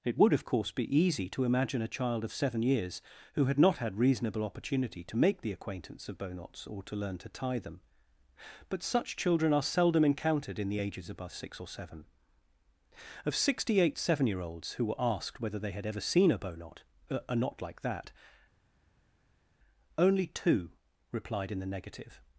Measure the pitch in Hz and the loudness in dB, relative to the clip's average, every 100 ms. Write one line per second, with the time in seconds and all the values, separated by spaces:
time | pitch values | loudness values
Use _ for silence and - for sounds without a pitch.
0 | 123 117 214 156 - 120 101 - 117 143 | -2 6 6 6 2 -2 0 -4 2 4
1 | 185 139 92 - 123 127 131 127 110 - | 4 0 -4 0 2 2 2 -2 -4 -2
2 | 127 117 110 - 135 113 120 131 92 - | -2 -2 -4 -2 -2 2 2 2 0 -8
3 | - - - - 131 135 180 - 113 95 | -16 -20 -8 0 2 6 6 6 -4 4
4 | 127 113 110 110 107 - - 135 127 90 | 4 4 0 -2 -4 -4 -2 -2 -2 -6
5 | 85 113 175 - 110 92 - 92 - - | -4 2 2 2 -4 -4 -6 -8 -10 -12
6 | - 98 95 90 - - - 104 - 104 | -12 -8 -8 -8 -12 -14 -10 -10 -6 -4
7 | 101 90 - - 131 127 87 85 _ _ | -4 -6 -10 -6 -4 -4 -6 -14 _ _
8 | _ _ _ - - - - 180 - 240 | _ _ _ -20 -20 -20 -8 -8 0 0
9 | - - 180 165 156 147 139 - 175 160 | -2 -2 2 4 4 4 2 4 4 6
10 | 151 143 160 151 - 92 98 104 101 92 | 4 4 2 0 -2 -4 -2 0 -2 -4
11 | 85 - 90 - - - 90 - 92 82 | -10 -10 -10 -10 -12 -10 -12 -10 -12 -12
12 | 78 _ _ _ _ _ _ _ _ - | -16 _ _ _ _ _ _ _ _ -20
13 | - - - - - 262 - 202 170 - | -18 -8 -4 0 0 0 2 4 4 2
14 | - 160 123 92 85 85 - - 110 107 | -2 2 2 2 -4 -8 -10 -4 -2 0
15 | 123 98 - - 110 101 104 95 104 104 | 0 0 -6 -6 -4 -2 -4 -4 -6 -4
16 | - 175 196 101 95 82 82 - _ _ | 2 6 6 4 -2 -8 -14 -16 _ _
17 | _ 135 - 120 127 - 87 - 127 92 | _ -8 -2 0 0 -4 -10 -6 -6 -6
18 | - - - - _ _ _ _ _ _ | -10 -20 -20 -20 _ _ _ _ _ _
19 | _ _ _ _ _ _ _ _ _ - | _ _ _ _ _ _ _ _ _ 2
20 | 185 196 180 - 180 113 87 _ _ _ | 4 4 0 0 2 2 0 _ _ _
21 | _ 113 - 107 98 95 95 95 - - | _ -8 -4 -4 -2 -4 -4 -6 -8 -14
22 | - - _ | -16 -18 _